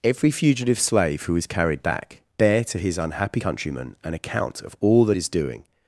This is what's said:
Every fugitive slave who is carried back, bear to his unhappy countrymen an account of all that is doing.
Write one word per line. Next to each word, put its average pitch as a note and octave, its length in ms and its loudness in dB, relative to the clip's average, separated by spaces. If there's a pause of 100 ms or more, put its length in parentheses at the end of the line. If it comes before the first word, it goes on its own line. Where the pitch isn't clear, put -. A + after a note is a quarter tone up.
Every C3 280 2
fugitive B2 480 2
slave E2+ 440 0
who E2+ 120 0
is E2+ 100 0
carried D#2+ 380 -2
back, - 400 -6 (160)
bear A2 240 4
to G#2+ 160 -6
his F2+ 180 -2
unhappy E2+ 420 -4
countrymen C#2 680 -6
an E2 100 -6
account - 480 -6
of - 180 -16
all A2+ 260 6
that G#2 120 2
is F2+ 140 -2
doing. C2+ 380 -4 (220)